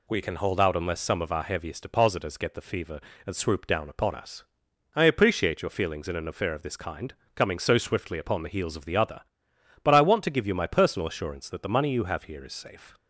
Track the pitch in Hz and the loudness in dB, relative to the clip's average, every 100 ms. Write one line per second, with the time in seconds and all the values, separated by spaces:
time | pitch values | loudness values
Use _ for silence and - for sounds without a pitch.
0 | _ 107 98 85 98 95 98 87 87 85 | _ -4 -2 -2 0 4 4 4 -2 -2
1 | - 95 80 82 - 92 82 - - 117 | -2 -2 0 -4 -2 -4 -6 -12 -6 2
2 | 113 90 78 - 85 - - 95 82 73 | 2 2 -8 -6 -8 -8 -8 -8 -8 -12
3 | - - - 92 - 95 - 82 73 - | -14 -12 -10 -4 -2 -2 0 -2 -2 -2
4 | 107 - - - _ _ _ _ _ 147 | -2 -2 -14 -18 _ _ _ _ _ 4
5 | 160 156 214 - 87 76 82 - 90 78 | 4 8 4 4 0 0 -6 -2 -4 -4
6 | 76 85 80 - 92 78 76 - - 78 | -6 -6 -6 -4 -4 -4 -8 -10 -10 -10
7 | 127 - _ - 110 87 - 120 - 110 | -12 -12 _ -2 -2 0 2 2 4 -2
8 | - 80 - 95 82 98 85 78 73 92 | -2 -8 -4 -4 -2 -4 -4 -6 -2 0
9 | 113 - _ _ _ _ _ _ 151 147 | 0 -4 _ _ _ _ _ _ 6 6
10 | 156 220 - 131 101 90 85 - 196 - | 8 4 2 -2 -2 -2 0 4 4 2
11 | 80 - 80 69 - - - 117 147 127 | -6 -4 -8 -8 -12 -10 0 0 2 -2
12 | 92 82 - 73 67 - - - - _ | -2 -4 -6 -14 -12 -14 -16 -18 -20 _